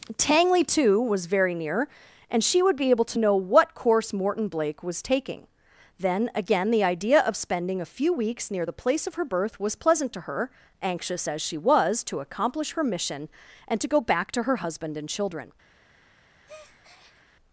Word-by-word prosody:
Tangley, 345 +4 +5
too, 220 -12 +4
was 205 -7 -1
very 185 -1 +2
near, 170 - -2 0.4
and 235 -2 +1
she 360 - +5
would 385 +1 +4
be 270 -1 0
able 235 -2 +4
to 230 - -4
know 210 -3 +4
what 280 - +5
course 225 -2 +1
Morton 205 +2 -2
Blake 155 -2 -5
was 175 -1 -5
taking. 260 0 -3 0.5
Then, 195 +6 0
again, 210 -1 +1
the 220 -3 +3
idea 200 - +4
of 220 -3 -2
spending 185 -1 -3
a - - -7
few 300 - -1
weeks 230 -5 -4
near 175 -4 -3
the 170 - -6
place 260 - -2
of 380 - -7
her 350 - -3
birth 205 - -3
was 205 +2 -3
pleasant 320 -6 +2
to 185 - -10
her, 225 +9 -5 0.3
anxious 180 -1 -4
as 155 -1 -4
she 155 +2 -3
was 200 +8 +3
to - - -5
accomplish 250 - -4
her 320 - -1
mission, 165 - -3 0.4
and 230 - -2
to 295 - -2
go 295 +1 +3
back 180 -8 -1
to 240 - -1
her 265 +1 0
husband 160 -3 -7
and 150 0 -9
children. 195 -1 -5
210 Hz, 185 wpm, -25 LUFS, 180-260 Hz, 0.5 s, Tangley